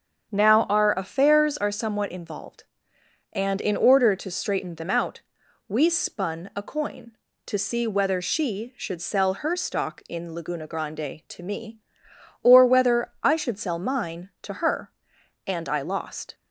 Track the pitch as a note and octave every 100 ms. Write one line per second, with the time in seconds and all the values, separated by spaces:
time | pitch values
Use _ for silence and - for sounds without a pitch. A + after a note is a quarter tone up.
0 | _ _ _ G3+ G#3+ G#3+ - G#3 G#3+ -
1 | - - C#4+ D4+ D4+ C#4 G#3 G3+ A3 G#3
2 | G3+ F#3 E3+ D3+ - - _ _ _ _
3 | _ _ _ - G3 G3 - G3+ A#3+ C4+
4 | A#3+ F#3+ F#3 - - G3 F#3 E3 E3 A#3
5 | F3+ - _ _ _ _ _ A3 E4 E4
6 | - - F3+ D#3+ F#3 - G#3 D4+ C#4 -
7 | A#3 _ _ _ - G3 - A#3 A#3 G3
8 | G3 F#3 F3+ - D4 G3 A#3+ - - F3+
9 | - G3 F#3+ F#3+ D4+ F4 - F3 C#3+ -
10 | - E3+ E3+ E3 E3 E3+ D#3 D#3+ D3+ D#3
11 | D3 D3+ _ - F3 G3+ G3+ A3+ _ _
12 | _ - - _ B3 B3+ B3+ B3+ B3 A#3+
13 | - _ A#3+ D#4+ - G3+ F#3 E3+ G3 C4+
14 | E3+ E3+ F#3 _ - G3 D#4+ - G3+ _
15 | _ _ _ _ - F3+ D#3+ C#3+ D3 F#3+
16 | - - - - _